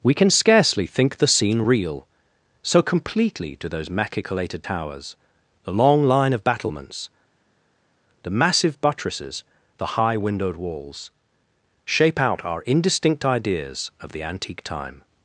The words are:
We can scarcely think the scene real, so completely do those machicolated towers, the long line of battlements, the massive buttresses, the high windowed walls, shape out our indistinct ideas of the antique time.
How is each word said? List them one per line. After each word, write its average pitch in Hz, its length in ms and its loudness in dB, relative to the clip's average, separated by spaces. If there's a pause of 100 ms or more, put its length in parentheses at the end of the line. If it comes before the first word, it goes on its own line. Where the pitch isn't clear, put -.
We 120 120 6
can 196 160 6
scarcely 196 560 4
think - 320 2
the 147 80 4
scene 110 340 2
real, 98 480 0 (560)
so - 180 4
completely 170 800 -2
do - 80 -8
those 80 220 -6
machicolated 92 720 -4
towers, 78 560 -8 (480)
the 95 80 -10
long 143 340 4
line 135 280 4
of 113 100 -4
battlements, 76 680 -4 (1160)
the 87 60 -8
massive 151 520 0
buttresses, 92 640 -4 (340)
the - 200 -4
high 113 200 0
windowed 98 400 -2
walls, 76 540 -10 (760)
shape 160 340 2
out 113 240 0
our 85 200 -6
indistinct 160 600 0
ideas 98 680 -4 (120)
of - 100 -14
the 78 120 -10
antique 87 400 -10
time. 71 420 -10 (180)